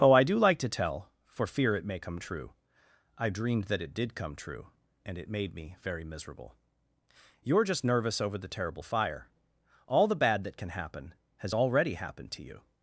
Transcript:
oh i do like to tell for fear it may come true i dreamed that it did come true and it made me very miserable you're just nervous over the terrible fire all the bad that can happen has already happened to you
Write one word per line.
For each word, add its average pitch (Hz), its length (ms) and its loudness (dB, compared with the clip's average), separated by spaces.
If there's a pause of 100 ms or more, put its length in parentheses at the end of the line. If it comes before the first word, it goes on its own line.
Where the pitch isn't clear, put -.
oh 135 100 12
i 131 100 10
do 165 160 2
like 190 200 6
to 131 80 0
tell 90 440 -4 (160)
for - 180 -2
fear 113 300 2
it 95 100 -4
may 98 140 -4
come 85 180 -8
true 76 360 -10 (680)
i 117 100 0
dreamed 110 360 0
that 95 180 -2
it 73 100 -10
did 113 220 -4
come 76 200 -8
true 67 340 -12 (360)
and 92 100 -8
it 85 140 -12
made 104 240 -2
me 82 260 -12
very 85 240 -6
miserable 76 520 -12 (880)
you're 175 200 4
just 190 200 -2
nervous 120 360 2
over 104 200 -2
the 95 80 -10
terrible 82 340 -6
fire 92 480 -2 (560)
all 170 220 4
the 208 80 0
bad 113 280 2
that 90 140 -8
can 90 120 -6
happen 80 440 -8 (240)
has 98 160 -4
already 127 440 2
happened - 360 -10
to - 120 -10
you 58 180 -16 (220)